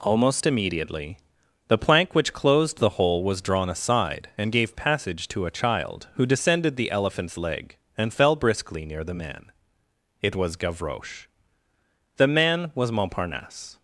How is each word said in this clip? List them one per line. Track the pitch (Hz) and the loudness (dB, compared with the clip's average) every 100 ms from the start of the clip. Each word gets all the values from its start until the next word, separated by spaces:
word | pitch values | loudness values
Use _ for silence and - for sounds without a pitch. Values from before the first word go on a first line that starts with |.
Almost | 104 110 127 135 156 | 2 4 4 2 0
immediately, | 123 95 82 78 80 73 - _ _ _ _ _ | 0 0 -4 -6 -8 -10 -14 _ _ _ _ _
the | 110 | 2
plank | - 156 185 | 6 4 4
which | 165 139 | 0 -2
closed | - 143 147 160 - | 0 4 4 2 0
the | 110 | 0
hole | - 90 87 | 2 2 2
was | 95 95 | 0 -2
drawn | 95 95 92 | 0 0 0
aside, | 90 - 120 87 71 - - | -4 0 0 0 -6 -12 -6
and | 107 | 0
gave | 117 113 | 0 0
passage | - 147 151 - 85 - | -2 -2 -2 -4 -8 -8
to | 104 85 | -6 -6
a | |
child | - 120 104 71 - - | -2 -2 0 -4 -10 -12
who | - 127 | -2 0
descended | 131 - 170 160 127 | 2 2 2 0 -2
the | 117 | -2
elephant's | 104 98 - 87 - | 0 0 -2 -8 -6
leg, | 85 73 - - _ - | -4 -6 -10 -20 _ -4
and | 113 | -4
fell | - 147 156 | 4 2 4
briskly | 120 104 - 82 78 | 2 0 -6 -10 -8
near | 78 | -8
the | 80 | -8
man. | 87 78 - - _ _ _ _ _ _ _ | -8 -8 -12 -18 _ _ _ _ _ _ _
It | 101 95 | -2 0
was | 90 85 | -2 -2
Gavroche. | 87 85 78 62 - - - _ _ _ _ _ _ _ _ - | -6 -4 -8 -8 -12 -16 -20 _ _ _ _ _ _ _ _ 2
The | 135 | 4
man | 151 165 170 170 | 6 2 0 -2
was | 139 123 | -2 0
Montparnasse. | 113 92 - 87 67 - - - - | 0 -2 -2 -4 -4 -10 -18 -18 -20